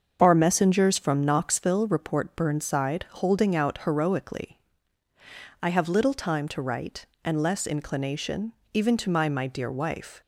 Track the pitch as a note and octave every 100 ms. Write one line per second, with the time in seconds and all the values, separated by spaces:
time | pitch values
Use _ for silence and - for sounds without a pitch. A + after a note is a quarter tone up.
0 | _ _ F3+ E3 D#3+ - F#3+ F#3 F#3+ F#3+
1 | - C#3+ C#3+ D3+ - - F3+ F#3+ A3 D#3+
2 | - D3+ - - E3 D3 - C#3+ C3+ E3
3 | - - F3+ G3 G#3 E3+ C#3+ - - D3+
4 | E3 E3+ - - - _ _ _ _ _
5 | _ _ - - - _ F3 F3+ D#3+ F#3+
6 | C4+ C#4 - D#3 D3 - C3 A#2+ - -
7 | - _ E3 D#3 D#3+ G3 - D3 - C#3
8 | C#3 D3 - - A3+ _ _ G#3+ G#3+ A#3
9 | - E3 D#3 C#3 C3 C3 A#2 B2+ D#3+ -
10 | - -